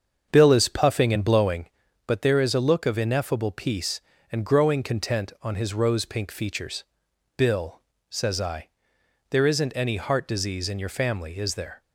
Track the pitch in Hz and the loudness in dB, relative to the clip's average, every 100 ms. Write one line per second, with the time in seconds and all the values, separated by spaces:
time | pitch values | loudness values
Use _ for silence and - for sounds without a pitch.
0 | _ _ _ 147 151 127 - - 143 - | _ _ _ 8 8 8 4 2 2 2
1 | 123 107 104 110 101 85 85 _ _ _ | 2 2 4 4 2 -2 -10 _ _ _
2 | - 113 135 139 131 131 131 165 - 113 | -4 0 2 2 2 0 2 2 0 -2
3 | 113 131 - 123 110 - - 98 - - | 0 -2 -2 -2 -4 -4 -4 -4 -4 -8
4 | _ _ _ 113 104 143 151 143 123 117 | _ _ _ -8 2 2 4 0 -2 -4
5 | - 117 98 - 113 101 110 104 117 113 | -2 -4 -4 -10 -8 -4 -4 0 0 0
6 | - 117 98 - 104 - 87 - - _ | -2 -6 -8 -6 -6 -6 -10 -12 -14 _
7 | _ _ _ - 127 101 82 - _ _ | _ _ _ 0 2 2 -4 -14 _ _
8 | _ - 110 95 90 80 - _ _ _ | _ -4 -2 -2 -4 -6 -14 _ _ _
9 | _ _ _ 135 143 151 139 123 123 104 | _ _ _ 2 2 2 -2 -2 -4 -4
10 | - 135 - 107 101 92 90 98 95 - | -2 -2 -2 -4 -4 -4 -6 -6 -6 -4
11 | 127 101 80 90 104 - 85 - _ | -2 -2 -8 -6 -6 -6 -10 -14 _